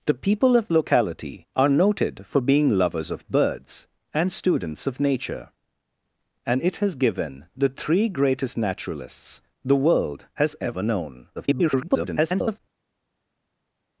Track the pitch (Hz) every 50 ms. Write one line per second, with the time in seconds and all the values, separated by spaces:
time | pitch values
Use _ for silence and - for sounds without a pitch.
0 | _ - 139 - - 196 208 208 - 254 247 240 214 - 165 160 147 - 147 123
1 | 113 90 82 - - 71 64 92 _ _ _ - 135 147 139 147 185 208 208 -
2 | 104 78 67 - 98 - - 139 123 127 139 147 151 135 107 92 92 85 80 82
3 | 80 82 85 76 - - 101 143 139 92 69 - - - - - - _ _ _
4 | _ _ - 147 175 185 - - - 185 170 123 90 80 76 - - 135 127 -
5 | 143 139 135 123 - - 73 64 60 - _ _ _ _ _ _ _ _ _ _
6 | _ _ _ _ _ _ _ _ _ 120 123 131 156 180 - - 208 202 160 127
7 | 131 117 92 92 85 73 67 67 78 _ _ 127 139 131 131 - - - 160 196
8 | 220 220 180 135 139 135 131 131 139 120 - 117 113 98 92 - - 95 82 71
9 | 64 - - - - - - - _ _ _ _ _ 127 139 139 135 160 170 113
10 | 87 76 71 71 - _ _ - 147 151 - - 98 113 76 90 98 113 110 95
11 | 80 71 65 64 62 _ _ - 82 - 143 127 180 156 - 131 127 - 277 -
12 | - 185 - - 160 160 185 196 - 214 208 _ _ _ _ _ _ _ _ _
13 | _ _ _ _ _ _ _ _ _ _ _ _ _ _ _ _ _ _ _ _